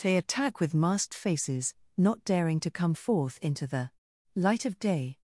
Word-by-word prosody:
They 185 -2 +4
attack 265 - 0
with 165 -3 0
masked 175 +5 +2
faces, 140 -8 -1 0.2
not 215 +4 +4
daring 170 -5 +2
to 170 +1 -2
come 170 0 0
forth 155 - -1
into 145 -2 -2
the 130 -2 -4 0.5
Light 200 +6 +3
of 200 -8 -3
day. 150 -11 -1
170 Hz, 170 wpm, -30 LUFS, 145-200 Hz, 0.5 s, They